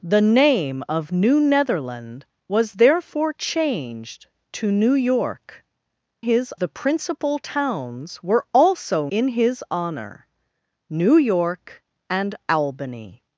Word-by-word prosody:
The 210 +5 +3
name 215 - +3
of 160 +1 -4
New 215 +11 +3
Netherland 140 - -1 0.2
was 215 +2 0
therefore 305 - +3
changed 150 - -4 0.3
to 215 -2 -2
New 220 +6 +3
York, 255 -2 -2 0.6
his 240 +1 -1
the 180 - -4
principal 295 0 -3
towns 170 - -5
were 210 +7 +1
also 275 - +3
in 235 +6 0
his 240 +1 0
honor, 160 -12 -7 0.6
New 175 - +3
York 180 - 0 0.3
and 195 +3 -3
Albany. 130 - -4
210 Hz, 110 wpm, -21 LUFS, -, 0.6 s, The